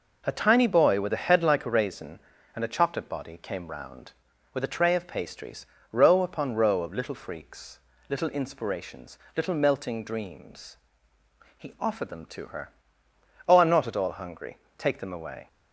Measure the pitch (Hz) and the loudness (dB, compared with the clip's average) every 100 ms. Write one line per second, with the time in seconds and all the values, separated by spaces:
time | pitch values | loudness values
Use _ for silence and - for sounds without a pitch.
0 | _ _ - - 208 240 240 175 143 101 | _ _ -6 0 4 4 6 6 6 4
1 | 101 110 - 180 165 147 123 113 104 - | 0 -2 4 4 4 2 2 0 0 -4
2 | 76 85 _ _ _ - 113 - 170 117 | -14 -16 _ _ _ -8 -6 0 0 0
3 | - 80 78 82 - 98 85 73 69 64 | -8 -10 -10 -16 -8 -8 -8 -10 -12 -14
4 | - _ _ _ _ 131 127 - 175 175 | -20 _ _ _ _ -6 -6 0 0 0
5 | 175 101 87 - 62 55 - _ _ 113 | -4 -8 -8 -10 -14 -14 -20 _ _ 6
6 | 143 185 180 160 139 110 107 95 82 98 | 6 6 2 -2 -2 2 2 2 -2 -6
7 | 127 131 - 82 - - - - _ _ | -6 -10 -8 -10 -12 -20 -20 -20 _ _
8 | _ 139 160 147 131 - 110 90 - - | _ -4 -2 -2 -6 -6 -4 -4 -6 -16
9 | 120 - - - 170 160 143 139 - 113 | -18 -20 -8 -6 -2 2 2 2 -4 -6
10 | 107 110 101 80 - - - - _ _ | -4 -6 -6 -12 -18 -20 -20 -20 _ _
11 | _ _ _ _ _ _ 135 - 226 - | _ _ _ _ _ _ -16 -4 -6 -4
12 | - 85 78 - 71 80 73 _ _ _ | -8 -10 -12 -12 -10 -10 -12 _ _ _
13 | _ _ _ _ - 180 165 170 120 104 | _ _ _ _ 6 6 8 4 2 -2
14 | 92 - 90 82 60 - _ _ 147 - | -2 -4 -12 -10 -12 -14 _ _ -4 -2
15 | 95 87 78 117 - _ _ | -8 -8 -10 -12 -16 _ _